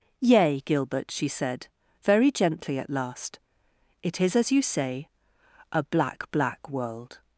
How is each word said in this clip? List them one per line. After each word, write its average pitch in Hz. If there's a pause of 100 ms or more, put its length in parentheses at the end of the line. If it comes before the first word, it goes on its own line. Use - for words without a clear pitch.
(180)
'Yea, 185
Gilbert,' 135
she -
said, 131 (360)
very 226
gently 160
at 131
last, 127 (640)
'it 175
is 185
as 240
you 269
say, 131 (640)
a 151
black, -
black 139
world. 120 (200)